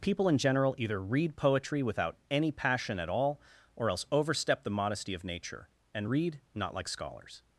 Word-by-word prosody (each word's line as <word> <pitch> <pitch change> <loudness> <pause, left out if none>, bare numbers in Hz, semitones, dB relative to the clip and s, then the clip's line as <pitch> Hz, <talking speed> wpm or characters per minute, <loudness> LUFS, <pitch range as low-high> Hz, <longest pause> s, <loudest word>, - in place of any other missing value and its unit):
People 200 -1 +2
in 150 -6 +6
general 135 +1 +4
either 110 -5 -2
read 140 - 0
poetry 135 0 +2
without 100 -8 -1
any 150 +2 +3
passion 125 -7 0
at 85 - -4
all, 145 +1 +1 0.4
or - - 0
else 90 +1 -1
overstep 150 +2 +2
the - - -4
modesty 100 0 -2
of 90 - -8
nature, 85 -1 -8 0.2
and 105 0 -4
read 150 +3 0
not 100 -4 -4
like - - -6
scholars. - - -8
130 Hz, 180 wpm, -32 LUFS, 100-145 Hz, 0.4 s, in